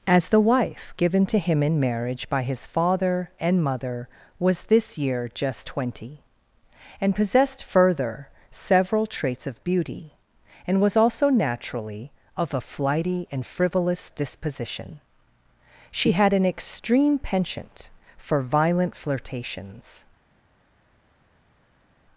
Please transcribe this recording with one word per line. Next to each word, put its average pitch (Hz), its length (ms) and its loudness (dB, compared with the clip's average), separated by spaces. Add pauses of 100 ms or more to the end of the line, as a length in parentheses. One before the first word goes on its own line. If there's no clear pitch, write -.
As 180 220 4
the 214 100 6
wife 214 580 0
given 180 300 4
to 220 120 2
him 160 220 2
in 151 180 2
marriage 123 480 -2
by 135 140 -2
his 127 240 -4
father 180 640 0 (100)
and 175 240 2
mother 123 440 -4 (320)
was 180 240 0
this - 340 2
year 127 380 -2
just - 340 -4
twenty, 127 560 -8 (800)
and 196 140 2
possessed 247 480 2
further 143 680 2 (220)
several 202 560 2
traits - 400 -4
of 131 160 -8
beauty, 170 520 -2 (520)
and 190 160 4
was 202 140 2
also 233 320 4
naturally 120 840 -2 (260)
of 170 160 -2
a 131 80 -2
flighty 165 680 -2
and 131 160 -6
frivolous 180 640 -2
disposition, - 880 -8 (920)
she - 180 2
had 196 220 4
an 190 120 2
extreme 269 720 0
penchant - 720 -4 (280)
for 143 240 0
violent 160 540 2
flirtations. - 1120 -8 (2000)